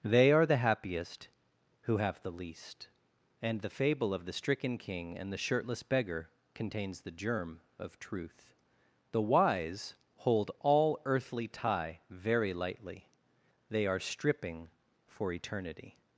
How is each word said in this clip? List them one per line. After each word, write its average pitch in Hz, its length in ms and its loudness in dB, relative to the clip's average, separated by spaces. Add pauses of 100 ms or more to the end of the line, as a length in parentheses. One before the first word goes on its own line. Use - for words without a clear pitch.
They 123 280 8
are 156 160 6
the 147 100 4
happiest 101 720 0 (520)
who 113 160 2
have 98 240 0
the 95 100 -8
least; - 580 -12 (520)
and 113 200 -2
the 104 80 -4
fable 131 440 0
of 87 120 -4
the 87 80 -6
stricken - 460 -2
king 87 400 -8
and 95 160 -6
the 95 40 -4
shirtless 120 460 -2
beggar 90 460 -2 (260)
contains 101 460 -6
the 92 100 -10
germ 87 500 -4 (160)
of 90 220 -12
truth. - 540 -10 (580)
The 113 100 2
wise 104 760 2 (220)
hold 110 340 2 (100)
all 151 440 4
earthly 127 420 -2
tie 85 520 -2 (100)
very 101 440 0
lightly 90 540 -6 (640)
they 110 160 2
are 95 140 2
stripping 85 720 -2 (360)
for - 260 -4
eternity. 87 680 -8 (180)